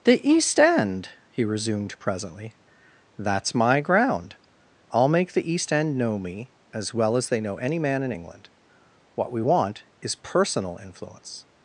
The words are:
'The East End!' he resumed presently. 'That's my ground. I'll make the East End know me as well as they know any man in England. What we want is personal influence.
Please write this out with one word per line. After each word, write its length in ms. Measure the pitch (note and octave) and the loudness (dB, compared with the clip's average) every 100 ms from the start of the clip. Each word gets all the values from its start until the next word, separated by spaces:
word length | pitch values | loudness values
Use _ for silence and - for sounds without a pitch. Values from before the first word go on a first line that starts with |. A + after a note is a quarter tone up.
'The 240 | - B3 C#4 | 6 4 6
East 320 | D#4+ - - | 4 4 4
End!' 500 | D#4 E4+ G3 F#2 - - _ | 6 6 0 -2 -8 -18 _
he 160 | - | -2
resumed 480 | G#2+ G#2+ A2 G#2 G2+ - | -2 0 -2 -2 -4 -6
presently. 560 | - F#2+ F#2+ F2+ A2 _ _ _ _ _ _ - | -6 -6 -8 -12 -16 _ _ _ _ _ _ -6
'That's 340 | G#2 G2 - | -2 -2 0
my 280 | B2 A#2 C#3 | 0 2 2
ground. 540 | D3 F#3 B3 F#2 F#2+ - _ _ _ _ _ | 4 2 2 -2 -8 -20 _ _ _ _ _
I'll 180 | A2+ C3+ | 2 4
make 260 | E3 F3+ | 4 2
the 180 | F#3 E3 | -2 -2
East 200 | E3+ - | -4 0
End 240 | D3+ D#3 | 0 0
know 220 | C3 A#2+ G#2 | 0 0 -2
me 360 | F#2 F#2+ B2 _ _ | -6 -10 -14 _ _
as 180 | A2 G2 | -8 -6
well 240 | A2 A2 | 0 2
as 140 | B2 - | 0 0
they 100 | A#2 | -2
know 180 | G#2+ F#2 | -2 -4
any 200 | B2+ E3 | -4 -2
man 240 | D3 C3+ | 0 0
in 100 | C3+ | -2
England. 380 | F2 E2+ - - _ _ _ _ _ _ - | -6 -10 -18 -20 _ _ _ _ _ _ -6
What 160 | G2+ | -4
we 100 | A#2+ | -2
want 440 | A#2 E3+ G2+ - - _ | 2 2 2 -4 -18 _
is 120 | - | -10
personal 640 | - - F3 G3 - F#2+ F2+ | -10 -2 0 0 -2 -6 -10
influence. 680 | F#2+ - F#2 - - - _ _ | -16 -16 -16 -16 -20 -20 _ _